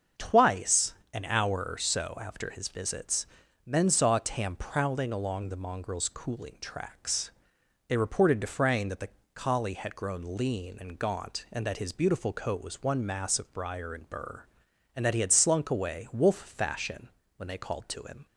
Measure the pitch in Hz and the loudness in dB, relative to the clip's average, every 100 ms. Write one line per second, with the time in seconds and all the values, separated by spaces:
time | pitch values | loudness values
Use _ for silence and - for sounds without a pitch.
0 | _ - - 220 240 98 - - - - | _ -12 6 8 8 4 2 4 2 -6
1 | _ - 98 110 104 92 82 82 - 98 | _ -8 0 2 4 0 -2 -4 -2 0
2 | 85 - - - - - 98 - - - | -2 -6 -10 -8 -8 -6 -8 -6 -6 -6
3 | - - - - _ _ - 143 185 - | -2 -2 -2 -16 _ _ 0 2 4 6
4 | 120 113 - - 98 87 - 147 143 135 | 6 6 2 -2 -2 -4 -4 0 0 0
5 | 127 104 98 95 98 92 92 92 92 87 | -2 -2 -2 -2 -4 -6 -6 -6 -4 -2
6 | - - - 117 - - - - - - | -2 -4 -6 -6 -8 -10 -10 -8 -10 -8
7 | - - - _ _ _ _ _ _ 123 | -2 -2 -4 _ _ _ _ _ _ 0
8 | 107 - 190 117 101 - 131 120 98 92 | 2 4 6 6 0 0 2 2 0 -4
9 | 101 _ _ - 135 127 107 92 104 - | -8 _ _ -4 0 2 0 -4 -8 -6
10 | 98 92 85 98 131 110 90 - 90 85 | -6 -4 -6 -2 0 -2 -6 -10 -12 -4
11 | 110 90 85 - - 120 110 95 92 - | -2 -2 -6 -10 -6 -4 -4 -2 -6 0
12 | 175 175 110 - 123 95 92 - 131 135 | 2 2 0 -2 -2 -2 -4 -4 0 0
13 | 104 95 95 - - - 90 90 85 82 | 0 -2 -2 -2 -2 -8 -6 -6 -8 -10
14 | 80 - - - - _ _ _ _ - | -10 -10 -8 -12 -18 _ _ _ _ 0
15 | 120 113 98 - - 160 147 110 90 80 | 0 2 4 4 6 2 2 -2 -2 -4
16 | 120 117 175 190 - - 80 - - - | -8 4 4 4 -10 -4 -4 -2 -6 -8
17 | - _ _ _ 90 95 - 76 - - | -14 _ _ _ -10 -8 -6 -6 -6 -10
18 | - - 147 | -10 -14 -18